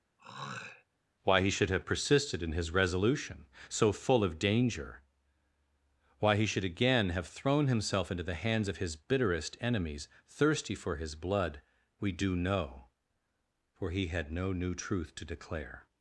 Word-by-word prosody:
Why 95 -1 +6
he 100 +1 +3
should 100 +1 +2
have 95 -1 0
persisted 145 -8 +2
in 80 -2 -3
his 85 0 -3
resolution, 95 - +1 0.2
so 110 -3 +4
full 125 +2 +3
of 80 -4 -2
danger; 100 - +1 1.2
why 105 -1 +5
he 110 +1 +3
should 105 +1 0
again 110 +2 +3
have 90 -1 -3
thrown 140 - +1
himself 105 -6 +1
into 90 -2 -3
the 95 -1 -5
hands 110 +3 0
of - - -4
his 85 -5 -4
bitterest 85 - 0
enemies, 85 -12 -2 0.2
thirsty 150 0 +1
for 90 -3 -5
his 80 -2 -7
blood, 85 -3 -2 0.4
we 100 -2 -1
do 95 0 -1
know, 85 -7 -2 0.8
for - - -6
he 95 +1 -1
had 80 -3 -4
no 95 +3 -2
new 90 0 -3
truth 85 -5 -5
to - - -10
declare. - - -10
95 Hz, 155 wpm, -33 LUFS, 85-110 Hz, 1.2 s, Why